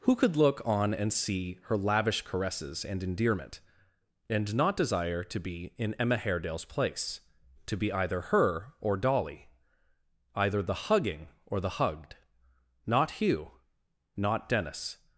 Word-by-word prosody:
Who 255 - +6
could 180 - +3
look 145 -2 +5
on 105 -2 +2
and 105 0 0
see 90 -4 -1
her 110 - 0
lavish 105 +2 +2
caresses 95 -2 -3
and 95 -2 -5
endearment, 95 - -1 0.7
and 105 -1 0
not 155 +10 +4
desire 85 - 0
to 110 - -6
be 90 0 -8
in 110 -2 -2
Emma 125 0 +3
Haredale's 85 -5 -3
place; - - -2 0.5
to 110 - -2
be 105 +2 -1
either 95 -2 -1
her 90 - +2
or 105 -2 +1
Dolly; 130 +6 0 0.9
either 100 0 +2
the - - -3
hugging 95 - +2 0.2
or - - -2
the - - -2
hugged? 75 -1 -1 0.7
Not - - +4
Hugh. - - 0 0.6
Not 100 +2 0
Dennis. - - -2
100 Hz, 140 wpm, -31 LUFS, 90-110 Hz, 0.9 s, Who